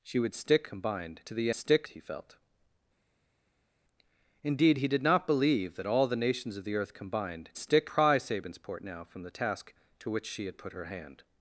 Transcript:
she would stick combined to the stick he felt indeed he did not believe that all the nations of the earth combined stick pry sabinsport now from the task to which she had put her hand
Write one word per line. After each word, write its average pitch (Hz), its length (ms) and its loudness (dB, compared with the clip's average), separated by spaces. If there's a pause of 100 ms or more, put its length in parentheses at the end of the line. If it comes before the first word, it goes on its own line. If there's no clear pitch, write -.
she - 160 -2
would 117 160 0
stick - 320 2
combined 92 580 -6
to 113 100 -12
the 117 200 0
stick - 320 2
he - 120 -16
felt - 360 -12 (2000)
indeed 147 360 4
he 135 100 0
did 131 140 2
not 165 240 4
believe 131 500 2
that 92 100 -6
all 127 200 4
the 120 100 -2
nations 120 400 -2
of 95 80 -10
the 104 100 -4
earth 104 200 -2
combined 95 640 -6
stick - 320 2
pry 151 300 4
sabinsport 90 640 -6
now 87 220 -10
from 92 200 -12
the 87 80 -10
task - 420 -4 (260)
to 113 120 -4
which 107 140 -2
she - 200 -8
had 92 140 -8
put - 140 -10
her 90 120 -10
hand 82 380 -12 (180)